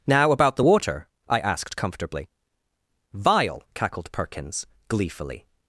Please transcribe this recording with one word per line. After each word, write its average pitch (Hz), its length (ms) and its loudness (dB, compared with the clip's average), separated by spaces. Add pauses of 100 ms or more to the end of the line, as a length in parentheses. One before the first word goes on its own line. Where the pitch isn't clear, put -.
"Now 143 240 4
about 139 240 4
the 127 80 2
water?" 104 500 2 (200)
I 117 100 2
asked - 380 -4
comfortably. 80 500 -6 (880)
"Vile!" 101 500 0 (120)
cackled - 360 -6
Perkins, - 540 -8 (240)
gleefully. 78 560 -4 (240)